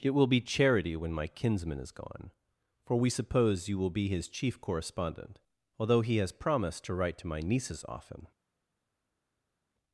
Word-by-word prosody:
It 135 0 +1
will 140 -1 +8
be 125 -1 +4
charity 115 - +3
when 80 0 -5
my 75 -1 -3
kinsman 85 - -2
is 65 - -11
gone; - - -14 0.5
for 120 - +1
we 125 0 +4
suppose 115 -6 +2
you 100 - -1
will 95 -1 0
be 100 +2 -1
his 85 -3 -3
chief 120 +8 -3
correspondent; 80 - -5 0.4
although 115 +1 +4
he 115 0 +1
has 95 -4 0
promised - - -1
to 90 - -4
write 90 -2 -2
to - - -11
my 75 -2 -4
nieces 90 - -2
often. - - -13
100 Hz, 170 wpm, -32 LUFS, 85-120 Hz, 0.5 s, will